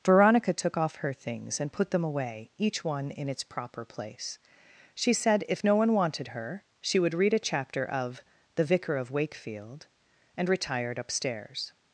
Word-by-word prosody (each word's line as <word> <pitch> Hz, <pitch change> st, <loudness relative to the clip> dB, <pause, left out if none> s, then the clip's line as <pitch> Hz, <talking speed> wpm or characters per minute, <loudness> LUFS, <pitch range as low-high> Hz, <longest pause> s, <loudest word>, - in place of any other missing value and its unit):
Veronica 200 Hz, +3 st, +8 dB
took 175 Hz, -1 st, -2 dB
off 160 Hz, -1 st, 0 dB
her 140 Hz, -4 st, -3 dB
things 120 Hz, -3 st, -5 dB
and 145 Hz, 0 st, -4 dB
put 200 Hz, -2 st, -1 dB
them 185 Hz, -2 st, +2 dB
away, 125 Hz, -8 st, -4 dB
each 215 Hz, +1 st, 0 dB
one 140 Hz, -3 st, -3 dB
in 145 Hz, -1 st, -6 dB
its 135 Hz, 0 st, -4 dB
proper 120 Hz, -1 st, -9 dB
place. 105 Hz, -1 st, -9 dB, 0.6 s
She 240 Hz, -, +3 dB
said, 220 Hz, -2 st, +4 dB
if 180 Hz, -, -2 dB
no 205 Hz, 0 st, +6 dB
one 225 Hz, +2 st, +5 dB
wanted 160 Hz, -, +1 dB
her, 120 Hz, -, -8 dB, 0.2 s
she 195 Hz, -, +3 dB
would 170 Hz, -2 st, +2 dB
read 195 Hz, +5 st, +4 dB
a -, -, +3 dB
chapter 135 Hz, -8 st, -2 dB
of 130 Hz, -1 st, -5 dB, 0.3 s
"The 165 Hz, -, +3 dB
Vicar 170 Hz, -2 st, +1 dB
of 130 Hz, -1 st, -4 dB
Wakefield," 135 Hz, -3 st, -6 dB, 0.5 s
and 180 Hz, -, 0 dB
retired 125 Hz, -10 st, 0 dB
upstairs. 120 Hz, -3 st, -4 dB
150 Hz, 175 wpm, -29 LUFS, 125-185 Hz, 0.6 s, Veronica